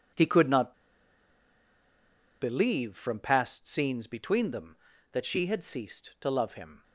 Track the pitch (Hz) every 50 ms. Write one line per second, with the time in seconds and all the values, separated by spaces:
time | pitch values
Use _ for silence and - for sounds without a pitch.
0 | _ _ _ - 165 156 - 175 156 131 139 131 120 - _ _ _ _ _ _
1 | _ _ _ _ _ _ _ _ _ _ _ _ _ _ _ _ _ _ _ _
2 | _ _ _ _ _ _ _ _ - 120 117 143 214 254 214 143 123 107 98 -
3 | - 123 113 104 - - 139 131 123 - - - _ - - - 147 135 127 117
4 | 110 - - 113 - - 190 233 233 175 120 107 80 82 80 _ _ _ _ _
5 | _ _ - 127 123 - - 185 175 180 214 208 - - - 131 107 101 - -
6 | - - - _ - 139 135 131 117 101 - - 87 80 76 71 _ _